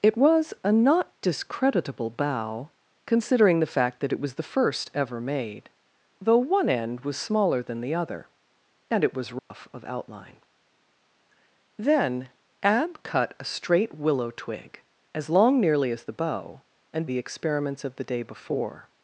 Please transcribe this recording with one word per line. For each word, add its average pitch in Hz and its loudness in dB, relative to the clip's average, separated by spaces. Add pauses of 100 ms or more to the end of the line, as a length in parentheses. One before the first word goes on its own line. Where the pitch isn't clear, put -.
It 214 4
was 311 4
a 208 2
not 254 4 (120)
discreditable 170 -2
bow, 117 -4 (340)
considering 220 4
the 160 0
fact 123 0
that 135 -2
it 120 -2
was 131 -6
the 165 -8
first - -2
ever 120 -4
made, 120 -6 (500)
though 226 4
one 311 2
end 120 -2
was 139 -6
smaller 190 0
than 117 -8
the 135 -4
other 165 -6 (640)
and 196 2
it 139 0
was 127 -8
rough - -14
of 123 -14
outline. - -12 (1400)
Then 160 0 (340)
Ab 254 0
cut - -2
a - -14
straight - 0
willow 143 -2
twig, - -10 (340)
as 156 -6
long 233 6
nearly 147 2
as 117 -6
the - -8
bow, 113 -6 (300)
and 160 -4
the 127 -2
experiments 143 -4
of 127 -8
the - -8
day 120 -4
before. - -6 (160)